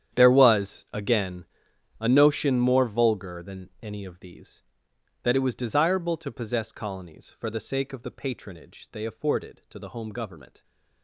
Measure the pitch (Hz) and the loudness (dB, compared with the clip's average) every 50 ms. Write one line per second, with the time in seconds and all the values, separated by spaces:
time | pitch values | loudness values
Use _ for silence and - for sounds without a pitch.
0 | _ _ _ - 123 127 127 135 135 120 110 104 101 95 - - - _ - 107 | _ _ _ 6 6 8 8 8 8 8 8 4 0 -4 -8 -16 -16 _ -8 -6
1 | 101 101 117 107 98 92 90 90 87 _ _ _ _ _ _ _ _ _ _ - | 0 0 0 0 0 -4 -6 -10 -12 _ _ _ _ _ _ _ _ _ _ -2
2 | 113 120 127 143 147 151 143 - - 139 131 123 123 127 127 131 131 113 104 117 | 2 4 6 6 6 6 4 2 0 0 2 2 2 4 4 4 2 2 2 4
3 | 120 113 107 98 98 92 87 87 87 98 95 95 92 - _ _ 113 107 104 104 | 4 4 4 0 -4 -10 -10 -10 -10 -10 -10 -10 -12 -14 _ _ -12 -10 -8 -8
4 | 98 92 87 90 - 90 90 - - - - - _ _ _ _ _ _ _ _ | -10 -10 -12 _ -16 -16 -16 -16 -20 -20 -20 -20 _ _ _ _ _ _ _ _
5 | _ _ _ _ _ 120 127 135 131 131 113 - 127 113 - 143 156 175 190 185 | _ _ _ _ _ 0 0 2 0 0 -2 -2 -6 -2 0 0 0 0 -2 -2
6 | 170 170 170 - - 131 113 - 120 104 117 117 107 - _ - 113 104 98 95 | -2 -4 -6 -4 -6 -12 -8 -8 -6 -4 -4 -4 -4 -6 _ -8 -8 -6 -6 -8
7 | 87 87 80 - - - _ _ - 110 104 110 - - 139 135 135 - - 117 | -10 -14 -16 -20 -20 -20 _ _ -8 -6 -6 -6 -8 -6 -6 -6 -6 -6 -10 -10
8 | - 120 - - - 135 123 - - 101 90 82 69 82 - - - _ - 107 | -10 -12 -12 -8 -6 -6 -6 -6 -10 -14 -14 -14 -16 -18 -20 -20 -20 _ -10 -8
9 | 107 110 - _ - 151 135 113 87 71 - _ _ _ - 98 98 95 - 120 | -8 -8 -8 _ -2 0 0 0 -4 -8 -18 _ _ _ -14 -14 -12 -10 -8 -8
10 | 113 110 101 117 113 92 90 78 65 - _ - _ _ _ _ _ _ _ _ | -8 -8 -6 -8 -8 -8 -10 -18 -18 -20 _ -20 _ _ _ _ _ _ _ _